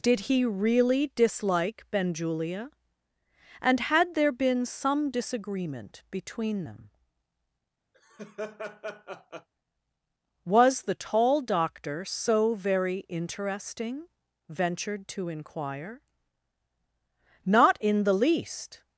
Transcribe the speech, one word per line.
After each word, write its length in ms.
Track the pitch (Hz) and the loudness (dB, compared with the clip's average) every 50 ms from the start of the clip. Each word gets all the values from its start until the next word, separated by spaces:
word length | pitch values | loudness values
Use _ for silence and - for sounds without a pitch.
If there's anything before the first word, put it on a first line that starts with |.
Did 200 | - 240 247 - | 4 2 2 2
he 240 | - - 269 254 254 | 2 0 2 2 2
really 680 | 240 202 190 202 226 233 247 247 247 262 269 294 277 _ | 0 0 2 2 4 4 4 4 4 4 2 0 -2 _
dislike 720 | - 233 220 - - - 190 180 170 170 202 226 - - _ | 2 2 2 2 -2 0 0 2 2 0 -2 -6 -10 -12 _
Benjulia, 800 | - 202 185 180 165 156 170 165 165 156 165 165 180 196 233 294 _ _ _ _ _ _ _ _ _ _ _ _ _ _ _ - - - | -2 0 0 0 -2 -2 -4 -4 -2 -2 -4 -6 -6 -8 -10 -12 _ _ _ _ _ _ _ _ _ _ _ _ _ _ _ -20 -18 0
and 180 | - 254 262 254 | 2 2 2 2
had 360 | - - 302 320 359 359 339 | 2 2 2 2 2 2 2
there 160 | 311 294 294 | 2 2 2
been 340 | 254 240 269 254 254 247 247 | 2 2 0 0 2 0 -2
some 460 | 240 - - - 269 285 294 302 285 | -4 -8 -4 -2 0 0 0 -2 -2
disagreement 920 | 240 247 226 - - 233 196 214 202 190 180 160 139 120 104 - - - _ _ | -2 -4 -4 -4 -8 -8 -6 -6 -6 -4 -4 -6 -6 -10 -12 -16 -20 -20 _ _
between 560 | - 190 _ - - - 220 220 214 202 | -10 -10 _ -8 -8 -6 -6 -4 -4 -6
them? 280 | 170 113 107 - 110 104 _ _ _ _ _ _ _ _ _ _ _ _ _ _ _ _ _ _ _ _ _ _ _ _ _ - 208 - - - 214 208 - - 220 202 - _ - 214 202 - _ - 185 - _ _ - 156 _ _ _ _ _ _ _ _ _ _ _ _ _ _ _ _ _ _ _ _ _ | -6 -10 -12 -16 -20 -20 _ _ _ _ _ _ _ _ _ _ _ _ _ _ _ _ _ _ _ _ _ _ _ _ _ -18 -18 -16 -10 -10 -10 -10 -10 -12 -14 -14 -14 _ -12 -12 -12 -12 _ -16 -16 -16 _ _ -18 -18 _ _ _ _ _ _ _ _ _ _ _ _ _ _ _ _ _ _ _ _ _
"Was 380 | 170 196 226 247 262 262 - | 4 6 6 6 6 4 0
the 120 | - - 180 | -4 -6 -6
tall 480 | _ - - - 220 233 247 277 302 | _ -6 0 2 2 4 4 2 2
doctor 640 | 262 - 208 170 165 160 _ - - 151 143 160 190 | 0 0 0 0 0 -2 _ -10 -8 -8 -8 -8 -8
so 500 | - - - - - 220 214 220 226 233 | -10 -10 -6 0 2 2 4 4 2 0
very 460 | 202 180 202 190 185 185 185 180 196 - | -2 0 0 0 2 0 0 -2 -6 -6
interesting?" 1000 | - 185 165 170 170 - - 202 202 196 202 - - - - 226 226 254 294 339 _ _ _ _ _ _ _ _ | -6 -6 -6 -6 -6 -8 -6 -6 -6 -6 -6 -10 -14 -10 -8 -8 -8 -8 -10 -12 _ _ _ _ _ _ _ _
ventured 600 | - 160 - 180 175 175 170 - 208 208 202 190 | -14 -2 -2 0 0 0 -4 -6 -6 -6 -8 -10
to 220 | - - 202 185 170 | -10 -8 -6 -6 -6
inquire. 720 | 160 156 147 - - 165 147 139 139 139 151 196 233 277 _ _ _ _ _ _ _ _ _ _ _ _ _ _ _ _ _ _ _ _ _ _ _ _ _ _ _ _ _ | -6 -8 -12 -10 -8 -6 -6 -6 -6 -8 -10 -12 -16 -18 _ _ _ _ _ _ _ _ _ _ _ _ _ _ _ _ _ _ _ _ _ _ _ _ _ _ _ _ _
"Not 340 | 190 202 226 269 359 370 - | 4 6 6 6 6 4 2
in 240 | - 208 208 208 208 | 0 2 2 2 4
the 100 | 202 190 | 4 4
least!" 680 | 190 233 311 339 254 107 - - - - - - - _ _ _ | 4 4 2 2 0 -2 -8 -12 -14 -14 -16 -20 -20 _ _ _